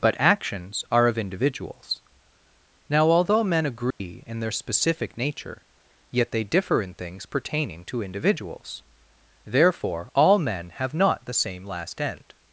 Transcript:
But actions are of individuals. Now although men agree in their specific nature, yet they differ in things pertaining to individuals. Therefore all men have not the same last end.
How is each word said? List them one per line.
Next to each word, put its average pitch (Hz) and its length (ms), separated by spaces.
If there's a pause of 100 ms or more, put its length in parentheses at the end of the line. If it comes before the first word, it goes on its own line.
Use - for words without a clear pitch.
But 110 160
actions 104 720
are 120 140
of 117 100
individuals. 101 840 (880)
Now 156 220
although 180 320
men 165 240
agree 113 580
in 113 140
their 113 100
specific - 680
nature, - 520 (420)
yet 120 220
they 113 120
differ 151 380
in 90 140
things 90 320
pertaining 120 580
to 120 160
individuals. 101 800 (640)
Therefore 110 680
all 180 240
men 95 300
have 131 260
not 165 300
the 123 80
same 92 320
last 87 360
end. 101 320 (200)